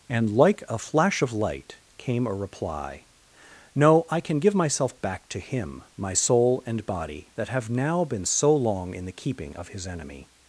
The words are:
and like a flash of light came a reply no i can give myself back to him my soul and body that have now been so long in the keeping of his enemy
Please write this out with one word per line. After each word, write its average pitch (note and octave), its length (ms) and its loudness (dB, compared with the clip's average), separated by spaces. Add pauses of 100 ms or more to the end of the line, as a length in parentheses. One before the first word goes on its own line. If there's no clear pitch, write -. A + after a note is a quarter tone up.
and A2+ 200 2
like C#3+ 380 6
a A2+ 100 -6
flash D#3+ 460 2
of B2 120 0
light F2+ 460 -4 (180)
came B2 280 -2
a G2 80 -2
reply D#2 720 -8 (680)
no D#3 340 6
i E3 120 -2
can D3+ 180 -2
give G3+ 160 4
myself D3 460 0
back F#2+ 280 -6
to G2+ 100 -8
him D#2 440 -6 (140)
my F#2+ 160 -4
soul B2 520 4
and A2+ 200 -4
body D#2+ 500 -6
that A2 140 -4
have B2 200 -4
now D3+ 360 0
been A2+ 200 -4
so D3 300 4
long G2 400 0
in F#2 100 -8
the F#2 80 -8
keeping D#2 440 -8
of E2+ 140 -12
his F#2+ 180 -10
enemy D2 420 -12 (200)